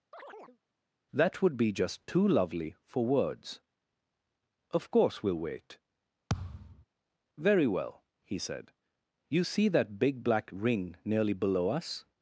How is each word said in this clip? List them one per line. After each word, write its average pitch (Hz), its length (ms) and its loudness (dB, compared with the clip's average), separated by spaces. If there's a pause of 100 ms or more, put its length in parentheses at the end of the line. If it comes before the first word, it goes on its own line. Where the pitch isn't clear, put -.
(1120)
"That 156 300 2
would 160 160 2
be 113 140 2
just 95 360 -4
too 196 220 2
lovely 87 560 0
for 120 220 -2
words 104 560 -2 (1080)
of - 200 -4
course 196 300 2
we'll 90 180 0
wait!" 71 380 -10 (1600)
"Very 170 300 4
well," 78 360 -4 (220)
he 98 120 -6
said; 69 360 -10 (560)
"you 170 160 0
see 208 240 0
that 107 320 0
big 127 240 2
black 110 280 0
ring 95 520 -2
nearly 107 300 0
below 95 360 2
us? - 340 -6 (180)